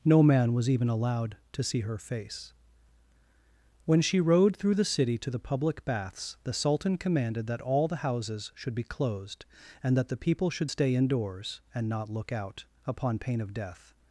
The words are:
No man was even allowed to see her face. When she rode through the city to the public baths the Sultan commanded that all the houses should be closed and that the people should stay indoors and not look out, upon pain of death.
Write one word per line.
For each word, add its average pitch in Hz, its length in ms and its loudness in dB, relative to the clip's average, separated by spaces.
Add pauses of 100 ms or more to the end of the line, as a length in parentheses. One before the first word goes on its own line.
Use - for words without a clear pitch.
No 156 200 8
man 127 300 6
was 120 160 0
even 123 200 2
allowed 117 480 -2 (140)
to 135 120 -4
see 123 180 -2
her 107 160 -6
face. - 560 -12 (1300)
When 160 160 6
she 190 180 2
rode 175 360 6
through 202 200 0
the 208 80 2
city 120 340 0
to - 120 -6
the 120 100 -6
public 147 440 -2
baths 104 600 -6
the 123 100 -6
Sultan 151 420 0
commanded 117 520 -2
that 117 140 -6
all 139 260 0
the 165 100 -6
houses 113 560 -4
should 117 220 -8
be 117 80 -4
closed 101 600 -6 (360)
and 131 160 4
that 127 100 0
the 127 80 -4
people 170 340 0
should 151 200 -4
stay 131 280 0
indoors 117 680 -2 (120)
and 113 160 -4
not 110 220 -6
look 107 220 -8
out, 98 320 -8 (200)
upon 123 320 -4
pain 120 240 -4
of 101 120 -8
death. 101 400 -10 (180)